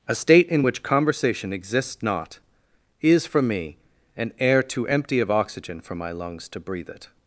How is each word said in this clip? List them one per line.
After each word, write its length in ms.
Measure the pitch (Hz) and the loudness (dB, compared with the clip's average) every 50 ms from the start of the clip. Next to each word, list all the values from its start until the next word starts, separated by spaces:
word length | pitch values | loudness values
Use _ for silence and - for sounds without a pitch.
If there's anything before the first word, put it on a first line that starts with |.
| _ | _
A 80 | - 113 | -4 -6
state 340 | - - - 160 175 165 | -2 6 8 8 8 8
in 160 | - 170 151 | 6 2 2
which 200 | 135 127 120 - | 2 2 0 -2
conversation 680 | - - 147 139 151 147 139 - - 123 104 - - 95 | -2 2 2 2 4 2 0 0 0 0 0 -2 -6 -6
exists 500 | 98 95 90 95 113 127 131 - - _ | -6 -8 -6 -2 -2 -2 -2 -4 -10 _
not, 360 | - 110 98 85 80 - - - _ _ _ _ _ _ _ _ _ _ _ _ | -2 -2 -2 -2 -4 -8 -16 -20 _ _ _ _ _ _ _ _ _ _ _ _
is 240 | - 160 170 165 - | 2 4 4 4 2
for 160 | - - 151 | 0 0 0
me 360 | 131 120 107 92 82 78 - _ _ _ _ _ _ _ _ | 2 2 0 -2 -6 -8 -12 _ _ _ _ _ _ _ _
an 160 | - 113 110 - - | -8 -8 -8 -4 0
air 240 | 131 127 135 135 | 2 4 4 4
too 240 | 127 - - 135 117 | 2 0 -4 -4 -2
empty 340 | - 139 143 139 - 139 123 | 0 0 -2 0 0 0 0
of 100 | 113 95 | 2 2
oxygen 500 | 104 107 101 - - - - - 87 80 | 2 0 0 -2 -6 -14 -12 -12 -12 -12
for 160 | - - 92 | -10 -10 -10
my 160 | 87 85 85 | -8 -8 -8
lungs 360 | 85 87 87 87 85 80 - - | -8 -8 -8 -10 -10 -12 -14 -14
to 100 | - 95 | -14 -12
breathe 300 | 87 95 95 87 80 - | -8 -8 -8 -8 -8 -10
it. 180 | - - - - _ _ _ | -14 -18 -20 -20 _ _ _